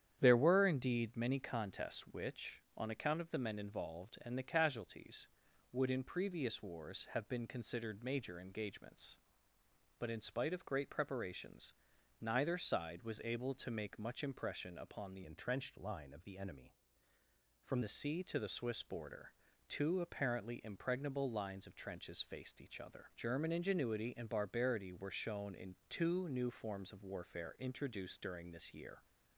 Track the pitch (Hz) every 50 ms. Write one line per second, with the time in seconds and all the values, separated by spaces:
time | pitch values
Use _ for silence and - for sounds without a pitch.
0 | _ _ _ _ 135 127 123 120 131 165 185 196 196 190 160 131 117 127 120 120
1 | 117 110 - 117 117 123 135 135 - - - 117 107 98 - - - - - -
2 | - - - 92 87 127 - - - - - - _ _ _ - 110 110 110 -
3 | - 151 156 165 170 165 - 143 123 110 107 104 104 101 107 101 87 82 82 85
4 | 92 98 - - - 123 123 131 127 - - 160 165 156 131 120 95 - - -
5 | - - - - - - _ _ _ _ _ _ _ _ - 127 131 127 131 135
6 | 131 - - 180 196 202 180 170 139 113 - - - 95 85 82 78 78 95 -
7 | - - - - 110 _ 127 120 117 - - 127 110 - - 117 113 110 104 104
8 | 117 127 139 135 117 - 87 87 92 95 95 110 110 101 - - - - - -
9 | - - - - _ _ _ _ _ _ _ _ _ _ _ _ _ _ _ _
10 | 123 113 117 110 - - - 120 127 156 175 180 - - 139 135 139 - - -
11 | 147 - 139 123 104 92 92 - - - - - - - - _ _ _ _ _
12 | _ _ _ _ 117 113 113 123 147 165 175 175 - - - 92 82 80 85 -
13 | 113 113 110 - - 117 117 120 123 135 131 - - 131 117 110 104 101 - -
14 | 107 117 - - - 139 131 - - 104 95 - - 92 87 78 - - - 113
15 | 104 95 95 95 90 78 78 - - - 127 135 - - - - - 101 101 82
16 | 73 69 69 80 - 104 95 95 98 95 76 65 64 65 _ _ _ _ _ _
17 | _ _ _ _ _ _ _ _ _ _ _ _ _ - 139 123 117 104 - -
18 | - 147 151 175 185 - - 135 107 - - - - 120 117 - - _ 95 85
19 | 76 73 - - - - _ _ _ - _ _ _ _ - - 147 156 180 185
20 | 175 - - - 143 127 120 117 98 113 120 - - 110 101 - - - 127 135
21 | 143 143 135 139 139 131 113 107 101 95 95 98 - 98 - - - 104 90 -
22 | - - 85 - - - 82 76 - - - - - - - - - - - -
23 | - - - - - 117 123 139 156 160 165 170 175 190 196 180 135 117 110 104
24 | 110 123 123 123 117 104 117 107 104 - - 120 123 131 123 104 98 92 90 85
25 | 95 98 - - - 113 107 101 101 101 95 - 95 95 92 _ _ _ - -
26 | 170 170 175 185 185 165 135 127 123 123 - - - 110 104 98 98 - - 101
27 | 104 95 98 90 87 - - 87 85 80 - - 127 127 127 - 143 131 113 101
28 | 92 90 - - - 98 90 87 85 87 85 82 - - - 80 67 53 - -
29 | - _ _ _ _ _ _